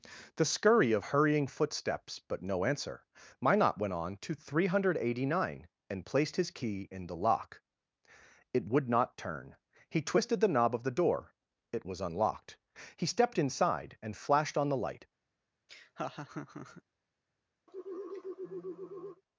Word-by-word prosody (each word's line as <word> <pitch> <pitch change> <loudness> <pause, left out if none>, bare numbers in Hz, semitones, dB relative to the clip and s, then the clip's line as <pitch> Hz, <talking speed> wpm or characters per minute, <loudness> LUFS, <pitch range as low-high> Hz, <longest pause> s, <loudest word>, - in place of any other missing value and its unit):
The 160 - +4
scurry 210 - +6
of 105 -3 +2
hurrying 150 +5 +3
footsteps, 150 +3 -3
but - - -7
no 95 0 -2
answer. 145 +2 -2 0.4
Minot - - +5
went 105 -1 -1
on 85 +2 -4
to 165 - -5
three 155 +5 0
hundred 195 -2 +2
eighty 125 +6 0
nine, 75 - -2 0.2
and 95 -3 -7
placed 145 +2 0
his 175 -2 0
key 100 -6 -6
in 95 -2 -11
the 90 0 -8
lock. - - 0 0.9
It 125 - 0
would 140 +2 +2
not 120 +1 +2
turn. - - -9 0.3
He 165 - 0
twisted 230 - +1
the 220 - +6
knob 120 - +3
of 120 -1 -3
the 135 -2 -3
door 175 - +1 0.4
it - - -4
was - - -8
unlocked. - - -2 0.4
He - - -3
stepped 240 -2 +2
inside 145 -7 0
and 105 -1 -8
flashed 145 +9 +2
on 145 -1 +2
the 135 -2 0
light. - - -6
135 Hz, 140 wpm, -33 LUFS, 110-160 Hz, 0.9 s, scurry